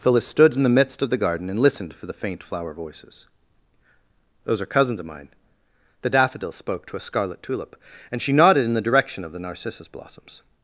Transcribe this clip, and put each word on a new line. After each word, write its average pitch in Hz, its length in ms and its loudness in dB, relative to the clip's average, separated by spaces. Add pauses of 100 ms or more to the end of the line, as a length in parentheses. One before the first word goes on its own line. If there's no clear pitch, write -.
Phyllis 123 260 2
stood 151 280 6
in 139 80 2
the 127 60 4
midst 131 340 2
of 120 80 -2
the 127 60 0
garden 90 300 -2
and 101 120 -4
listened 107 340 2
for - 140 -12
the 90 60 -6
faint 92 280 -8
flower 85 320 -8
voices.'' - 540 -14 (1160)
Those 110 140 0
are 98 60 -4
cousins 127 340 0
of 82 80 -12
mine." 73 220 -14 (760)
The 127 80 -2
daffodil 127 440 0
spoke - 320 -8
to - 100 -12
a 92 60 -8
scarlet 98 400 -4
tulip, 117 340 -8 (340)
and 120 120 -6
she 139 100 -2
nodded 156 320 6
in 117 80 0
the 113 80 2
direction 117 460 0
of 78 80 -14
the 85 60 -10
narcissus 90 480 -10
blossoms. - 540 -20 (220)